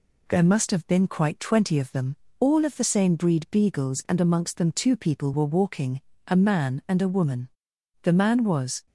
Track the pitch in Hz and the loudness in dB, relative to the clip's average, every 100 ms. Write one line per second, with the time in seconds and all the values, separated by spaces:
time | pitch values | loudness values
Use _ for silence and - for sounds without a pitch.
0 | _ _ _ 185 175 214 - 185 - 180 | _ _ _ 2 4 2 0 -4 0 0
1 | 190 - 151 - - 226 202 147 135 135 | 0 0 -2 -2 0 0 2 0 -2 -4
2 | 131 143 - _ 269 311 302 - 233 214 | -6 -8 -16 _ 2 2 0 -2 -2 2
3 | 185 165 175 165 156 214 208 147 135 131 | 2 2 2 0 0 0 0 0 -4 -6
4 | - 180 175 170 170 - 170 - 254 254 | -4 0 2 0 -2 -2 -2 0 0 0
5 | 165 143 143 139 147 170 196 - 131 131 | -2 -2 -2 -2 -2 0 -2 -4 -6 -6
6 | - - - 185 202 190 131 135 - 185 | -12 -20 0 2 2 2 -2 -4 -4 -2
7 | 190 190 160 123 127 _ _ _ _ _ | -2 0 -2 -4 -10 _ _ _ _ _
8 | - 175 208 240 220 151 127 - _ | 0 2 2 2 0 0 -2 -8 _